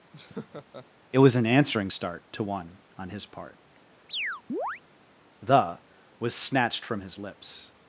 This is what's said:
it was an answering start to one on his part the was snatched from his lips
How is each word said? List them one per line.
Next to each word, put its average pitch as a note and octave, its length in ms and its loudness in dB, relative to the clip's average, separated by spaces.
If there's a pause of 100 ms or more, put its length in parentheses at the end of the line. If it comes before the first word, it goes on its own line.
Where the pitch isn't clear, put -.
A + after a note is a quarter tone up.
(1120)
it C3 60 4
was C3+ 180 10
an A#2 100 4
answering A#2 460 4
start F2+ 340 -6 (100)
to - 100 -6
one F#2+ 380 -6 (200)
on F#2 120 -10
his G2 180 -10
part - 320 -16 (1800)
the G2+ 380 2 (400)
was A#2 160 -2
snatched - 500 0
from G#2+ 160 -6
his F#2 160 -14
lips - 520 -14 (180)